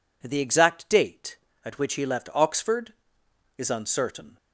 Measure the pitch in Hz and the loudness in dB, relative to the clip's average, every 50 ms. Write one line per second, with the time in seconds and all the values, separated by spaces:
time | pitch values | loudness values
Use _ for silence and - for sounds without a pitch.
0 | _ _ _ _ - 123 139 143 139 120 123 156 165 170 - - - _ 214 202 | _ _ _ _ -10 -4 -2 -2 -2 2 6 6 6 6 4 -4 -4 _ 4 4
1 | 139 92 - _ - - - _ _ _ _ _ _ 117 110 - 143 131 - - | 4 2 -4 _ -18 -18 -18 _ _ _ _ _ _ -14 -6 -4 -4 -4 -2 -6
2 | 139 131 127 120 - - - 147 156 156 - - - - 226 240 233 - _ _ | -4 -4 -4 -6 -6 -6 2 2 2 2 2 -4 -2 -2 -2 -2 -4 -12 _ _
3 | _ _ _ _ _ _ _ _ _ _ _ - 127 - 123 110 107 - - - | _ _ _ _ _ _ _ _ _ _ _ -8 -4 -4 -4 -4 -2 -4 -2 -2
4 | 127 107 - - 78 73 - _ _ _ | -2 -4 -6 -12 -20 -20 -20 _ _ _